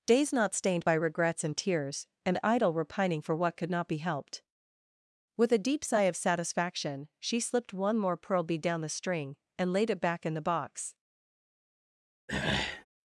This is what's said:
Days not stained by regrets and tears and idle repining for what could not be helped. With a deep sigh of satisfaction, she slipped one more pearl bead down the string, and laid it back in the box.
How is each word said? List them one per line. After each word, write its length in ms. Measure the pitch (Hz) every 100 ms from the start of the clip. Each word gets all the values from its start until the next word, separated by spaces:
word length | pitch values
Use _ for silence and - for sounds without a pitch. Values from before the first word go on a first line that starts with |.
| -
Days 260 | 247 294
not 220 | 262 202
stained 320 | - 196 175
by 80 | 170
regrets 500 | 160 165 156 170 165
and 140 | 160 147
tears 500 | 196 170 139 139 - _
and 140 | - 180
idle 300 | 208 240 208
repining 480 | 160 156 - 190 156
for 140 | -
what 220 | 160 175 -
could 140 | 170
not 180 | 175 170
be 80 | 156
helped. 460 | 175 143 - - _ _ _ _ _ _ _ _ _ -
With 140 | 233
a 80 | 233
deep 240 | 214 302
sigh 240 | - 220 190
of 100 | 170
satisfaction, 920 | 190 170 170 - 175 - 156 139 151 _
she 220 | - 233
slipped 320 | - 247 233
one 240 | 185 196 226
more 200 | 190 170
pearl 260 | - 185
bead 180 | 170 165
down 200 | 175 170
the 80 | 156
string, 480 | - 190 175 139 143 _ -
and 160 | 180
laid 160 | 185 226
it 120 | 180
back 240 | 180 170
in 100 | 165
the 60 | 160
box. 540 | 160 165 127 - - _ _ _ _ _ _ _ _ _ _ _ _ _ - 67 - 67 - - - _